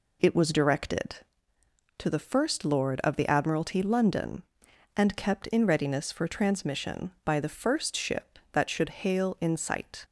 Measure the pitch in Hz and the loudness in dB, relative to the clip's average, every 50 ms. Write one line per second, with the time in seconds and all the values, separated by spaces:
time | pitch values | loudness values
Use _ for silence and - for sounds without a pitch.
0 | _ _ _ _ - 180 - 175 165 156 156 156 143 147 143 - - - - - | _ _ _ _ 4 4 6 4 2 4 4 4 4 4 2 2 0 -4 -4 -4
1 | - - - - - _ _ _ _ _ _ _ _ _ _ _ _ _ _ - | -4 -6 -10 -16 -18 _ _ _ _ _ _ _ _ _ _ _ _ _ _ -6
2 | - 180 151 151 - - - 262 302 320 - - - 151 147 135 135 135 135 - | -4 -2 -2 -2 -4 0 0 0 2 2 -2 -4 0 0 2 2 2 0 -2 0
3 | - 151 143 - 143 - 147 147 139 160 160 156 165 - - 185 190 196 226 240 | 0 0 0 0 2 2 2 2 2 2 0 0 -2 -2 -2 -2 0 2 2 4
4 | 233 196 - - - 57 - - - _ _ _ _ _ _ _ _ _ _ - | 4 2 2 2 -4 -4 -8 -10 -14 _ _ _ _ _ _ _ _ _ _ 2
5 | 202 202 185 - - 208 196 - - - - 226 233 196 156 147 143 139 139 139 | 2 2 2 0 -2 -2 -2 -2 -4 -2 0 2 4 4 4 2 2 0 -2 -2
6 | - - - - 165 165 - - 208 196 202 185 - 147 139 - - - - 50 | -4 -6 -6 -4 -4 -4 -2 0 2 2 2 0 -2 -4 -4 -4 -6 -6 -6 -6
7 | - 185 _ _ _ - 151 147 139 151 - - - 220 269 311 - - - - | -8 -10 _ _ _ 0 0 0 0 -4 -8 -2 0 0 0 0 -2 -6 -6 -6
8 | - - - - - _ _ - _ _ - 151 151 - - - 160 - - - | -4 -4 -4 -4 -4 _ _ -20 _ _ 0 0 0 0 0 -2 -2 -4 -4 -6
9 | - 190 185 185 190 190 185 _ 170 165 165 160 - - - - - _ - - | -4 -2 0 0 0 -2 -2 _ 0 0 0 -2 -2 -4 -4 -4 -4 _ -14 -16
10 | - _ | -16 _